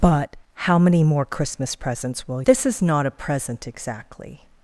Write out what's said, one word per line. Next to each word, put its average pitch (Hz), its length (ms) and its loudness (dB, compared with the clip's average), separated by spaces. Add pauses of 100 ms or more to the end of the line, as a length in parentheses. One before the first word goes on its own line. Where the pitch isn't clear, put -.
''But 156 280 4 (240)
how 175 260 2
many 175 240 6
more 147 220 2
Christmas - 500 -6
presents 127 520 -8
will 131 180 -6
this 254 200 4
is 254 160 -2
not 151 240 2
a 135 60 -2
present - 560 -6
exactly." - 800 -14 (160)